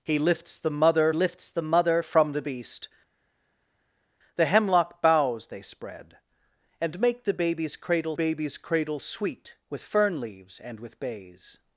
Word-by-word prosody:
He 155 Hz, -2 st, 0 dB
lifts 170 Hz, +2 st, +1 dB
the 160 Hz, -, -2 dB
mother 160 Hz, +1 st, +4 dB
lifts 180 Hz, +2 st, -1 dB
the 170 Hz, -, -4 dB
mother 170 Hz, +1 st, +3 dB
from 160 Hz, -2 st, +3 dB
the 150 Hz, +1 st, -3 dB
beast; 130 Hz, -6 st, -5 dB, 1.5 s
the -, -, +4 dB
hemlock 180 Hz, -4 st, +3 dB
boughs 145 Hz, -9 st, +3 dB
they -, -, -12 dB
spread, -, -, -5 dB, 0.6 s
And 165 Hz, +2 st, -4 dB
make 245 Hz, +1 st, +1 dB
the 200 Hz, -, 0 dB
baby's 170 Hz, -3 st, -1 dB
cradle 160 Hz, -3 st, -1 dB
baby's 160 Hz, -2 st, -2 dB
cradle 155 Hz, -3 st, -2 dB
sweet -, -, -2 dB
with -, -, -8 dB
fern 205 Hz, -9 st, +1 dB
leaves 95 Hz, -4 st, -9 dB
and 120 Hz, -3 st, -12 dB
with 115 Hz, -1 st, -14 dB
bays. 95 Hz, -6 st, -8 dB
160 Hz, 150 wpm, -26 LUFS, 145-170 Hz, 1.5 s, mother